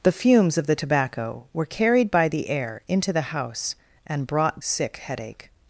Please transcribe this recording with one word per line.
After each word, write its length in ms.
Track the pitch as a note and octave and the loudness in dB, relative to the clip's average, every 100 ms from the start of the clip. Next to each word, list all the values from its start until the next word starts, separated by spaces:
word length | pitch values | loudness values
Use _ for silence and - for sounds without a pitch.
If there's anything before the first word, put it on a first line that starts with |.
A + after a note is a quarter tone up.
The 80 | F#3 | 2
fumes 460 | - B3 B3 F3+ D#3+ | 2 6 6 6 2
of 80 | |
the 100 | D3 | 0
tobacco 680 | D3+ C#3+ D3 C3 - A2+ A#2+ - | -2 2 0 0 -4 -6 -8 -8
were 140 | D#3+ D#3 | -6 -6
carried 420 | - A3 B3 A3 | 0 2 4 4
by 180 | F3 D#3+ | 2 2
the 220 | D3+ - | -2 -4
air 320 | C#3+ A#2 A2 - | -4 -4 -10 -2
into 260 | F#3 F#3+ | 0 2
the 160 | E3 C3+ | -2 -2
house, 460 | D#3 A#2+ A2+ - - _ _ - | -6 -6 -6 -8 -10 _ _ -6
and 180 | D3 | -6
brought 340 | C3 D3+ D#3 - | -2 0 0 -2
sick 380 | - - C#3+ - | -6 -4 -4 -6
headache. 560 | - B2 A2 - - _ | -10 -8 -10 -14 -20 _